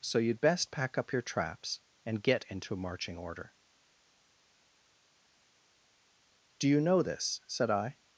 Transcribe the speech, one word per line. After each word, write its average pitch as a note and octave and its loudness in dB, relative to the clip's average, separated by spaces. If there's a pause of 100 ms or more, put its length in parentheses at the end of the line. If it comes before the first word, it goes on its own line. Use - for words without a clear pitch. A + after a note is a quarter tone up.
So - -2
you'd A2+ 2
best E3+ 2
pack C3+ -2
up - -4
your B2 0
traps - -6 (240)
and A2 -4
get B2+ 2
into G2 -6
marching F2+ -6
order.' E2+ -10 (3000)
"'Do C#3+ 0
you C#3+ 6
know F3 4
this?' - -4
said A2+ 0
I. G#2+ 0 (200)